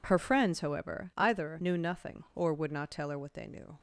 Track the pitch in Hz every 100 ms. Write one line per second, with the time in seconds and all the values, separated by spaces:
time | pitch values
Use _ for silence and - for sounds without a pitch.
0 | - 180 - 269 220 165 147 143 - -
1 | 185 - 214 202 156 160 175 175 170 180
2 | - - - - 170 151 156 147 151 -
3 | 147 143 143 - 113 - - 147